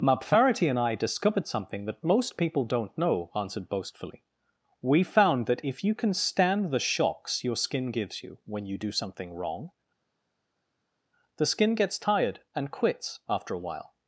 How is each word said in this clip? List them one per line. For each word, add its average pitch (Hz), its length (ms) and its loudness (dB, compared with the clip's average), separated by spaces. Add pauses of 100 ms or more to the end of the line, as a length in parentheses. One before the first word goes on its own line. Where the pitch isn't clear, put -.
"Mapfarity 202 640 4
and 127 120 2
I 120 160 2
discovered 190 500 0
something 101 400 -6
that 107 180 -6
most 214 320 2
people 156 300 0
don't 113 320 -2
know," 120 380 0
answered 98 340 -4
boastfully. - 540 -6 (580)
"We 143 220 4
found 165 420 4
that 120 160 0
if 139 220 -6
you 208 100 0
can 208 200 0
stand 190 560 0
the 131 100 0
shocks - 640 -2
your 120 140 -2
Skin 127 340 -4
gives 110 320 -4
you 113 220 -14
when 104 200 -6
you 98 120 -4
do 101 160 -4
something 90 400 -8
wrong, 87 380 -8 (1600)
the 156 100 0
Skin 214 300 2
gets 214 240 0
tired 165 400 2 (160)
and 139 160 -2
quits - 480 -2 (100)
after 107 240 -2
a 90 60 -4
while. 85 360 -8 (120)